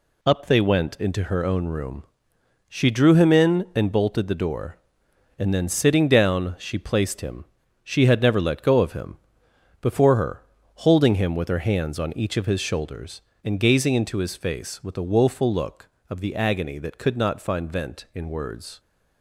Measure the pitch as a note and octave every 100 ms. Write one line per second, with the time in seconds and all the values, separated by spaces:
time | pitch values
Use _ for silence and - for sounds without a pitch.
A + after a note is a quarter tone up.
0 | _ _ - C#3+ - B2 G2+ F#2+ D#2+ -
1 | G2+ G2 F2+ F2+ F2 F#2 E2+ D#2+ C2+ C#2
2 | - _ _ _ _ _ _ - C3+ A#2
3 | D3+ E3 E3 D#3+ E3 F3 F3+ - G#2 G#2
4 | G#2 - G2 F2 F2+ C2 B1+ - _ _
5 | _ _ _ - G2 F#2+ F2 - D3 D#3
6 | D3+ B2+ G2+ F#2 F2+ F2 - G#2 - G#2+
7 | G2 - C#2 B1 - _ _ _ - -
8 | B2+ A2+ A#2+ A2 E2+ D2 C3+ C3+ E2+ -
9 | G1+ - _ _ _ _ _ _ B2 -
10 | C#3 A#2+ D2 - _ _ _ _ D#3+ E3
11 | C#3 G2 F2+ E2+ E2 F2 A2+ F#2+ D#2 D2
12 | D#2+ E2+ A2 - G2 G2 - E2+ D2+ B1
13 | A#1+ - _ _ A2+ G2 A#2 C3 C#3 B2
14 | A2 G#2 F2+ - F#2 C2+ - - F#2+ F#2+
15 | F2 G#2+ C3 - B2 F#2+ C2 _ - _
16 | _ F#2+ G2 - A2 F#2+ D#2 C#2+ D2+ -
17 | C#3 A#2+ G#2+ - - F2+ E2 F2 D2 -
18 | - F#2 E2 D#2+ C2+ A1+ - - _ _
19 | _ _